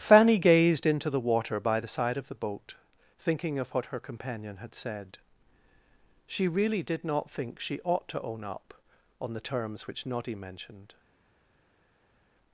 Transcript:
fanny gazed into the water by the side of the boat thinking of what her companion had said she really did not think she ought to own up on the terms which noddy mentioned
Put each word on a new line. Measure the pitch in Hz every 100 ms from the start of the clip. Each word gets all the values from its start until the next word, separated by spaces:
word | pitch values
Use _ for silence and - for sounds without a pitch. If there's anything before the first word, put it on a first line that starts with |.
fanny | - 214 226 220
gazed | 170 165 170 156 160
into | 151 151
the | 131
water | 120 113 - 104
by | 110 110
the | 107
side | - 120 127
of | -
the |
boat | 107 110 101 - - _ _ _ _
thinking | - 160 165 139
of | 127
what | 131 -
her | 123
companion | - 120 127 113 107 95
had | 110
said | - 120 107 95 - _ _ _ _ _ _ _ _ _ _
she | _ - 185
really | 170 214 214
did | - 165
not | 165 147 -
think | - 120 -
she | - 143
ought | 180 180 -
to | -
own | 127 110
up | 104 - _ - _ _ _ _
on | 120
the | 113
terms | - 127 110 104 -
which | -
noddy | 131 123 120
mentioned | 104 95 92 - 104 101 - _ _ _ _ _ _ _ _ _ _ _ _ _ _ _